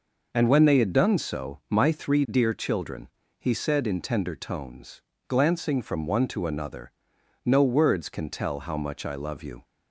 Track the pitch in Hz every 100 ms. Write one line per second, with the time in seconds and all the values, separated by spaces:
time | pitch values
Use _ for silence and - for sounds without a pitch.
0 | _ _ _ 117 120 147 151 139 104 107
1 | 208 208 - 69 67 71 _ 104 135 160
2 | - 147 135 123 113 110 - 104 73 62
3 | 58 _ _ _ 131 110 - 147 113 92
4 | - 117 87 78 - 85 65 62 - -
5 | _ _ _ 127 151 175 - 139 - 85
6 | 76 104 127 110 85 73 73 64 58 _
7 | _ _ _ _ 117 135 135 127 156 92
8 | - - 78 - 92 71 73 78 73 71
9 | 80 69 73 73 76 60 _ _ _